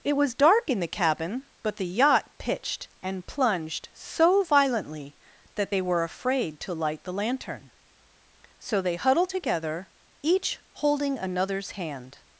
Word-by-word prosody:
It 290 0 +1
was 285 -4 +2
dark 330 - +6
in 245 -6 +1
the 170 - -1
cabin, 170 - -1 0.2
but 215 -2 -2
the 195 -3 -3
yacht 245 +12 +4
pitched - - -4 0.2
and 185 -1 -5
plunged 190 - -1
so 360 +4 +3
violently 225 - +1 0.4
that 205 -1 -2
they 195 -2 +1
were 175 -2 +1
afraid 205 - -2
to 180 - -5
light 155 -1 -3
the 180 - -6
lantern. 220 +7 -4 0.9
So 205 -4 -1
they 180 -2 -1
huddled 270 - +3
together, 170 - -3 0.3
each 365 +5 +1
holding 285 -2 0
another's 190 0 -2
hand. 140 -8 -8
200 Hz, 145 wpm, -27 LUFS, 170-280 Hz, 0.9 s, dark